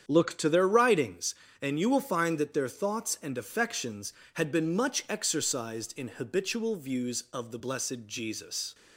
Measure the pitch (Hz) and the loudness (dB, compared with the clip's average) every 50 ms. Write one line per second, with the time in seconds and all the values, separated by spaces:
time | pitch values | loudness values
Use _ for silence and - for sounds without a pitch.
0 | _ - 143 165 165 - - - - 156 156 180 190 190 208 233 240 247 220 160 | _ 6 6 6 6 4 -2 0 2 4 4 6 4 6 6 6 8 8 6 4
1 | 127 104 90 85 - - - - - - - _ - 139 143 151 180 240 269 269 | 4 0 -4 -6 -6 -8 -8 -8 -20 -20 -12 _ -4 -2 0 2 4 4 4 4
2 | - - 190 170 170 170 165 147 151 143 - 151 135 120 - - 202 202 208 226 | 4 2 0 2 2 2 2 0 0 0 0 0 0 0 -2 -2 -2 -2 -2 -2
3 | 220 - - - - 151 127 120 107 - - 214 233 226 - - - 123 104 101 | -4 -4 -4 -4 -4 -6 -6 -6 -8 -4 0 0 0 0 -2 -6 -6 -6 -8 -8
4 | 98 - - - - - _ - 165 147 135 165 160 160 170 202 254 285 269 - | -10 -12 -12 -14 -20 -12 _ -2 -2 2 2 0 2 2 2 2 0 0 0 -4
5 | - - 208 214 - - - 151 - - - 131 113 113 113 117 110 - - - | -4 -2 -4 -2 -2 -2 0 0 0 0 -2 -2 -4 -4 -6 -6 -8 -8 -8 -8
6 | 131 110 - - 135 - - 190 190 - - 233 220 226 220 175 135 135 131 127 | -10 -10 -6 -8 -8 -2 -2 -2 -2 0 -4 -2 -2 -2 -4 -4 -4 -2 -2 0
7 | 123 123 120 117 - _ - 131 117 113 117 117 110 123 131 123 - - 135 120 | 0 -2 -4 -6 -8 _ -8 -8 -8 -8 -10 -8 -6 -4 -4 -4 -4 -4 -6 -8
8 | 110 104 - 123 113 110 104 - 87 87 - - - - - - - - - | -8 -10 -8 -6 -6 -6 -6 -8 -10 -8 -6 -6 -6 -6 -10 -16 -20 -20 -20